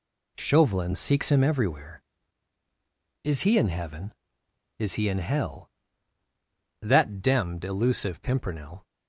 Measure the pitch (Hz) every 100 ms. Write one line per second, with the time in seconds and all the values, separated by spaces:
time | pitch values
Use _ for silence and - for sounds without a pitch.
0 | _ _ _ - - 151 139 95 87 87
1 | - 139 - 143 135 143 101 73 76 -
2 | _ _ _ _ _ _ _ _ _ _
3 | _ _ 147 139 196 226 107 82 82 76
4 | 98 _ _ _ _ _ _ _ 107 -
5 | 104 95 87 143 92 69 - _ _ _
6 | _ _ _ _ _ _ _ _ 104 139
7 | - 98 131 131 87 87 92 98 123 120
8 | 98 85 - 131 - 80 73 87 _ _